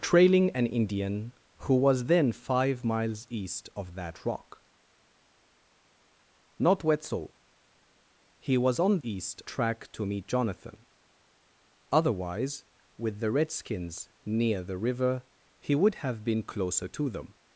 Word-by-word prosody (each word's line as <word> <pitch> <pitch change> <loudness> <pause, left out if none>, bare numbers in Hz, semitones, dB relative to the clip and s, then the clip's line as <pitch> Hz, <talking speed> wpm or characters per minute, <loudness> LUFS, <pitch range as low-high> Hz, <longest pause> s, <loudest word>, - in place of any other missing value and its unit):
Trailing 185 +1 +7
an 125 -2 +1
Indian 105 -1 -2 0.3
who 135 - +2
was 130 -1 +4
then 160 -4 +5
five 130 +2 0
miles 115 0 -2
east 105 -6 -5
of 90 -3 -9
that 85 -3 -9
rock? - - -6 2.0
Not 185 +2 +4
Wetzel! 155 -1 -1 1.1
He 130 - +1
was 125 +1 +2
on 190 +2 +4
east 100 -7 -5
track 115 0 -3
to 105 - -5
meet 100 -1 -4
Jonathan. 115 -4 -3 1.1
Otherwise, 115 +10 +1 0.3
with 110 -2 -4
the 110 -1 0
redskins 110 - -2 0.2
near 110 -2 +1
the 95 +1 -6
river, 125 +4 0 0.4
he 145 - +1
would 200 +8 +5
have 120 -7 -5
been 110 -1 0
closer 90 -2 -1
to 145 +5 -3
them. 100 - -10
115 Hz, 125 wpm, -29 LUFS, 100-135 Hz, 2.0 s, Trailing